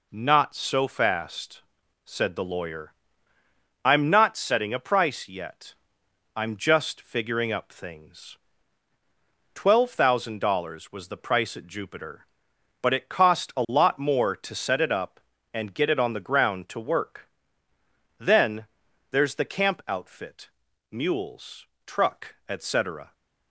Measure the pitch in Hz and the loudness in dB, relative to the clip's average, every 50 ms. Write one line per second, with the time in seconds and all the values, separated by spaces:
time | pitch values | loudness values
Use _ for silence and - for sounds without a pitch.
0 | _ _ - 107 117 135 151 147 139 - - - - - - 135 135 127 - - | _ _ -10 -4 4 6 6 6 6 2 -4 -10 -6 0 0 0 0 0 0 2
1 | 120 104 92 85 82 78 - - - - - - _ _ _ _ _ _ _ _ | 2 2 2 0 -4 -8 -12 -14 -16 -16 -18 -20 _ _ _ _ _ _ _ _
2 | _ - - - 113 95 82 95 95 92 90 90 87 82 80 80 78 - _ _ | _ -16 -4 -2 -2 -2 0 -4 -6 -4 -4 -4 -4 -6 -8 -10 -14 -16 _ _
3 | _ _ _ _ _ _ _ _ _ _ _ _ _ _ _ _ _ 127 143 147 | _ _ _ _ _ _ _ _ _ _ _ _ _ _ _ _ _ 4 4 4
4 | 147 147 185 214 220 202 - - - - 127 110 107 104 117 131 _ - 202 196 | 4 4 6 6 4 4 0 -8 -2 0 0 0 0 -2 -4 -6 _ 0 2 2
5 | 180 151 123 - - - 95 92 87 76 - _ - - - _ _ _ _ _ | 2 2 -2 -8 -14 -12 -12 -10 -12 -12 -14 _ -20 -20 -20 _ _ _ _ _
6 | _ _ _ _ _ _ _ 110 110 110 110 98 - 160 160 156 143 - - - | _ _ _ _ _ _ _ -6 -6 -6 -6 -4 4 4 4 4 4 -2 -12 -14
7 | _ _ - 120 107 113 117 117 117 113 107 98 - _ - - 98 90 82 76 | _ _ -6 -4 -4 -2 -2 -2 0 -2 -2 -4 -6 _ -18 -14 -12 -12 -12 -14
8 | 78 82 85 - - - - _ _ _ _ _ _ _ _ _ _ _ _ _ | -20 -20 -20 -20 -20 -20 -20 _ _ _ _ _ _ _ _ _ _ _ _ _
9 | _ _ _ _ _ _ _ _ _ _ _ - - 190 214 233 247 247 - - | _ _ _ _ _ _ _ _ _ _ _ 0 4 4 6 6 4 0 0 2
10 | 147 131 123 120 - 120 110 101 110 104 98 92 85 82 82 80 - - - 98 | 4 4 4 2 -2 -8 -6 -2 0 0 0 0 -2 -6 -12 -14 -16 -14 -14 -14
11 | 87 90 104 - - - 123 120 113 - - 104 80 90 90 104 98 92 - 85 | -12 -12 -14 -14 -4 0 0 0 0 -2 -8 -14 -14 -12 -10 -10 -10 -10 -12 -12
12 | 85 80 71 - _ _ _ _ _ _ _ _ _ _ _ _ - 127 127 127 | -12 -12 -14 -18 _ _ _ _ _ _ _ _ _ _ _ _ 0 0 0 0
13 | _ _ - - 185 180 175 - - - - 135 120 113 120 143 165 180 - - | _ _ 2 4 4 4 4 2 -4 -8 -4 -4 -4 0 4 4 4 4 4 0
14 | 139 147 143 127 113 101 92 - - - 110 - - - 131 131 160 - 107 95 | -2 0 2 2 2 2 0 -4 -10 -12 -10 -8 -2 -2 0 0 0 0 0 -2
15 | 92 - _ _ _ _ _ _ _ _ - 113 110 104 95 - 147 151 156 131 | -2 -6 _ _ _ _ _ _ _ _ -8 -8 -8 -6 -2 -2 0 2 2 2
16 | 123 120 113 104 92 - 135 139 127 110 95 92 87 - - 117 110 123 165 147 | 0 0 -2 -6 -4 0 2 2 2 2 0 -4 -10 -10 -12 -10 -4 -2 -2 -2
17 | 101 _ _ - - _ _ _ _ _ _ _ _ _ _ _ _ _ _ _ | -2 _ _ -20 -20 _ _ _ _ _ _ _ _ _ _ _ _ _ _ _
18 | _ _ _ _ 113 127 131 - 135 110 107 110 110 _ _ _ _ _ _ _ | _ _ _ _ 2 4 4 4 4 2 -2 -8 -12 _ _ _ _ _ _ _
19 | _ _ - 135 147 135 - - 143 - - - 196 196 185 - - - 101 92 | _ _ 0 0 0 0 0 -4 -6 -4 -2 0 0 0 -2 -4 -6 -6 -6 -6
20 | 90 - - - 92 76 _ - - _ _ _ _ _ _ _ _ _ - 113 | -6 -12 -16 -14 -14 -14 _ -20 -20 _ _ _ _ _ _ _ _ _ -8 -6
21 | 143 180 165 120 92 71 60 - - - - - - _ _ _ _ - - - | -2 -2 -2 -2 -4 -8 -12 -16 -18 -20 -20 -20 -20 _ _ _ _ -8 0 0
22 | 196 - - _ - - - _ _ - 101 95 - - - 123 104 92 82 76 | 0 0 0 _ -20 -20 -20 _ _ -8 -8 -8 -6 -2 0 0 0 -2 -6 -10
23 | 71 - _ _ _ _ _ _ _ _ | -14 -16 _ _ _ _ _ _ _ _